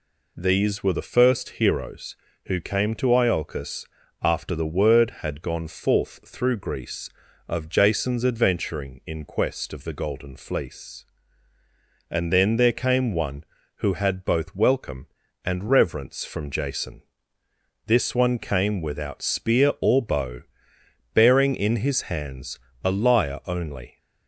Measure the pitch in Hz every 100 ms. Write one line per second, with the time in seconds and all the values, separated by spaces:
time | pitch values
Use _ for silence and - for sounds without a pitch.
0 | _ _ _ - 90 95 104 98 98 80
1 | - 123 123 127 - - 110 73 62 -
2 | - - _ _ - 92 - 98 104 113
3 | 127 123 120 87 76 - 71 - - _
4 | _ _ 82 82 - 80 78 85 107 117
5 | 117 - 78 73 87 82 82 - - 110
6 | 73 - - - 127 117 85 71 62 -
7 | - _ _ _ - 85 78 - 101 107
8 | 127 123 123 113 107 90 - 78 67 65
9 | - 80 76 - 80 - - 76 82 73
10 | 76 69 71 67 - 87 65 - - -
11 | _ _ _ _ _ _ _ _ _ _
12 | _ 87 85 92 98 113 120 - 127 127
13 | 127 87 73 71 - _ _ _ 104 90
14 | 101 95 - 85 80 90 113 131 - 65
15 | 65 _ _ _ - 90 104 135 95 78
16 | 65 - - - 73 80 71 - 62 55
17 | _ _ _ _ _ _ _ _ - 120
18 | - 123 123 123 - 95 104 101 78 73
19 | 73 - - - - 120 143 - 101 131
20 | 113 73 65 62 - _ _ _ _ _
21 | _ - 117 131 139 131 104 113 135 131
22 | - 80 71 65 - - _ _ 95 98
23 | 120 120 73 71 - 90 82 67 60 _
24 | _ _